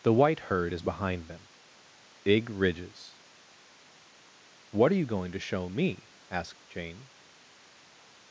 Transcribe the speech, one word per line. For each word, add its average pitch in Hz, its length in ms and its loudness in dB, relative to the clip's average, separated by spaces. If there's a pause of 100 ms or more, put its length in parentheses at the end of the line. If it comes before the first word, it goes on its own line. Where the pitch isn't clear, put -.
The 117 100 4
white 147 360 4
herd 87 240 0
is 87 120 -6
behind 87 440 -4
them 87 200 -16 (760)
big 110 280 4
ridges." 90 680 -2 (1500)
"What 120 220 4
are 196 40 2
you 165 100 0
going 92 260 -4
to 95 60 -8
show 92 320 -4
me?" 120 580 -6
asked - 380 -8
Jane. 90 420 -12 (1200)